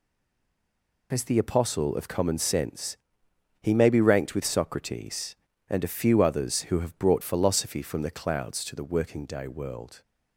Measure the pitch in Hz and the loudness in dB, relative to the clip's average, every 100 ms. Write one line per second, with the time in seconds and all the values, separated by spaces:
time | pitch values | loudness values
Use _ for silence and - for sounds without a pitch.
0 | _ _ _ _ _ _ _ _ _ _ | _ _ _ _ _ _ _ _ _ _
1 | _ 123 - 117 - 123 120 - 73 - | _ -6 0 0 4 2 2 -2 -2 -4
2 | - - 87 80 - 90 65 - - - | -6 -2 -2 0 0 0 -2 -6 -12 -12
3 | _ _ _ _ _ _ 110 110 117 120 | _ _ _ _ _ _ 0 6 6 8
4 | 110 101 78 101 - 98 80 71 - 58 | 6 4 2 -4 -2 -2 -2 -6 -8 -10
5 | 53 - - - _ _ _ 95 87 - | -8 -10 -10 -14 _ _ _ -4 -4 0
6 | 117 113 85 73 64 - - 87 85 - | 4 6 4 2 -4 -6 -2 -4 -4 0
7 | 95 87 - 90 98 - - - 69 82 | 2 2 0 2 2 2 -4 -10 -6 -6
8 | 76 - 87 73 57 - - 76 71 85 | -6 -6 -4 -4 -6 -10 -10 -10 -4 -2
9 | 78 76 69 71 67 71 69 60 60 - | -2 -8 -10 -10 -10 -10 -10 -10 -14 -20
10 | _ _ _ | _ _ _